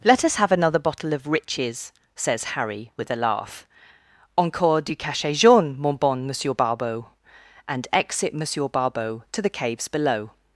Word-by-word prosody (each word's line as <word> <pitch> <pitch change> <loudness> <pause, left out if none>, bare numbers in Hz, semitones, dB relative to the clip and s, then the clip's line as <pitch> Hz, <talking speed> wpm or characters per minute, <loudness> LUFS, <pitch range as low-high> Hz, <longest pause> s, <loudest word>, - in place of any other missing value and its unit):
"Let 250 +7 +7
us 330 - +2
have 205 -2 +3
another 165 -2 +4
bottle 155 0 -3
of 145 -1 -5
riches," 135 -5 -3 0.2
says - - -2
Harry, 110 +2 -5
with - - -6
a - - -1
laugh. 115 -1 -3 0.7
"Encore 170 -2 +3
du 155 +1 -5
cachet 150 0 -3
jaune, 160 - +7
mon 145 0 -1
bon 135 -2 0
Monsieur 135 0 -3
Barbeau!" 115 0 -2 0.6
and - - -5
exit - - +1
Monsieur 150 -2 -3
Barbeau 115 -4 -3
to 220 - -4
the 205 - +2
caves 115 - -4
below. 125 -9 -1
145 Hz, 160 wpm, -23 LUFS, 120-160 Hz, 0.7 s, Let